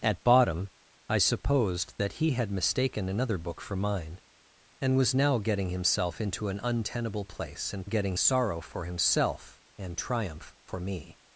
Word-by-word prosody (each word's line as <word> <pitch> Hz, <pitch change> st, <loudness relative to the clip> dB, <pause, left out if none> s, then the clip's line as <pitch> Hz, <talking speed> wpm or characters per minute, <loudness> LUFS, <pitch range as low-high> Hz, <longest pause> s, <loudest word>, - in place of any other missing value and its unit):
At 105 Hz, -5 st, 0 dB
bottom 120 Hz, -7 st, +5 dB, 0.4 s
I -, -, +2 dB
supposed 105 Hz, -11 st, +2 dB
that 100 Hz, 0 st, -1 dB
he 160 Hz, 0 st, +1 dB
had 120 Hz, -6 st, -1 dB
mistaken 100 Hz, +3 st, 0 dB
another 110 Hz, +2 st, -1 dB
book 85 Hz, 0 st, -8 dB
for 100 Hz, -, -6 dB
mine, 95 Hz, -4 st, -3 dB, 0.6 s
and 130 Hz, 0 st, +2 dB
was 130 Hz, -1 st, +4 dB
now 140 Hz, 0 st, +4 dB
getting 100 Hz, -3 st, -1 dB
himself 90 Hz, -1 st, +1 dB
into 105 Hz, -1 st, -3 dB
an 100 Hz, +1 st, -3 dB
untenable 115 Hz, -3 st, -2 dB
place 90 Hz, -, -6 dB
and 95 Hz, -2 st, -6 dB
getting 100 Hz, -4 st, -1 dB
sorrow 120 Hz, -4 st, +3 dB
for 85 Hz, +1 st, -8 dB
himself 90 Hz, -1 st, +1 dB, 0.2 s
and 90 Hz, -4 st, -9 dB
triumph 105 Hz, -11 st, -4 dB
for 95 Hz, -, -7 dB
me. 90 Hz, -3 st, -7 dB
100 Hz, 160 wpm, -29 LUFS, 90-120 Hz, 0.6 s, bottom